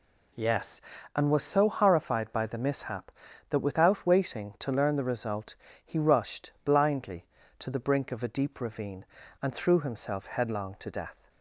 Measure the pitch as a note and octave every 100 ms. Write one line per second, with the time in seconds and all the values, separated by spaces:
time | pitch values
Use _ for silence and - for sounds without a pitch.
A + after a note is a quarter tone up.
0 | _ _ _ - A2+ A2 - - - -
1 | - - D3 D3 - G3 G#3 - G3+ E3
2 | - A#2 A2 A2+ A2 A#2 C3 C#3 - F#2+
3 | - - - - _ C#3+ C#3+ D#3+ E3+ G3+
4 | - F#3 F3+ A2+ G#2 - - C3 D3 D3
5 | B2+ A#2+ A2+ G#2 - - - - _ D#3+
6 | D3+ C3 - - - _ - C#3+ D3+ C#3
7 | A2+ F2 _ _ - _ - B2+ C3+ C#3
8 | C3 A2+ A#2 - C#3 - A#2 G#2+ G2+ F#2+
9 | - - - - C#3 - - F3 C#3+ A2+
10 | - G2 - - A#2 G#2 G2 F#2+ G#2 G2
11 | F2 - _ _